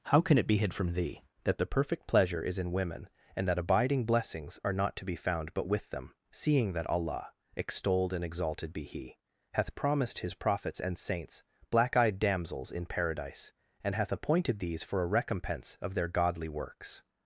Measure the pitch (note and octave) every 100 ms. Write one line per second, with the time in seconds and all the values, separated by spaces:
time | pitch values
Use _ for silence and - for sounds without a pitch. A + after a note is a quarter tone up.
0 | - D3 - C#3 - G#2 G#2 - F2+ F2
1 | D#2+ - _ _ - - - C3 C#3+ -
2 | - A2 F2+ E2+ - F#2 F2 F2+ F2+ -
3 | - _ _ - F#2 F2 F2 F#2+ B2+ C#3
4 | A2+ A#2 - E2 E2 - G#2 F#2+ G2 -
5 | F#2 F2 - E2+ D#2 - D#2+ G2+ - -
6 | B1+ _ _ - - D3 G#2+ E2+ - F2
7 | E2 C#2 - _ _ - - - G2+ F#2
8 | F#2 F2 F2 E2 E2 D#2 D#2+ D#2 D2 -
9 | D#2+ - _ _ _ - - - C#3+ D3
10 | A#2+ - F#2 - A2 G2+ - - F#2 F2
11 | - F2+ D#2+ - _ _ - A2+ B2 B2
12 | A2+ G2 G#2 F#2+ E2 C#2 C2 F2 F2 -
13 | E2+ D#2+ C#2+ - - _ _ _ G2+ G#2
14 | G2+ F#2+ - F3 E3+ G#2 F2 E2 - F#2+
15 | F2 A2 - F#2+ - D#2+ - - F#2+ F#2+
16 | F2 F2 F2 E2+ D#2+ D2+ C#2 - - -
17 | _ _